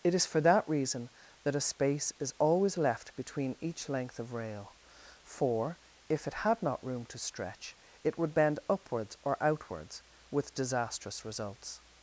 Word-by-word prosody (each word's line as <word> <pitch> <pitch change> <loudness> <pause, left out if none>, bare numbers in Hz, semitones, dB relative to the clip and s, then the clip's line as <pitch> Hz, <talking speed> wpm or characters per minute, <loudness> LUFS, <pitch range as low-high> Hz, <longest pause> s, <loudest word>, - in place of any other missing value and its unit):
It 175 0 +5
is 180 - +7
for 160 - +2
that 170 +2 +7
reason 135 -5 0 0.3
that 145 0 +1
a 145 - +1
space 140 +1 +2
is 145 -3 -2
always 180 +5 +5
left 155 -4 +1
between 130 0 -4
each 165 +1 -5
length 130 -4 -4
of 115 +1 -7
rail, 110 -3 -8 0.5
for, 120 +9 -1 0.3
if 155 -1 0
it - - -3
had 225 -1 +4
not 145 -5 -1
room 125 -2 -5
to - - -12
stretch, - - -6 0.3
it 155 - +1
would 165 -2 0
bend 150 -2 +5
upwards 125 - -1
or 140 -1 0
outwards, 150 - -1 0.3
with 145 0 -1
disastrous 120 -6 -2
results. 110 -2 -7
140 Hz, 165 wpm, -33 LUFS, 120-155 Hz, 0.5 s, is